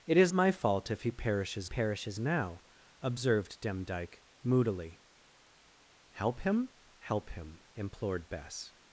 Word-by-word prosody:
"It 165 +1 +5
is 185 -1 +9
my 185 +1 +7
fault 105 - +1
if 110 - -3
he 120 - +1
perishes 100 -4 -2
perishes 105 +1 -2
now," 110 - 0 0.4
observed 120 -6 +1
Demdike, 95 -5 -5 0.2
moodily. 110 -10 +2 1.1
"Help 115 +5 -1
him 225 +7 +2 0.3
help 105 -2 -2
him!" 80 0 -13 0.2
implored 100 -4 -4
Bess. - - -8
110 Hz, 120 wpm, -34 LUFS, 95-125 Hz, 1.1 s, is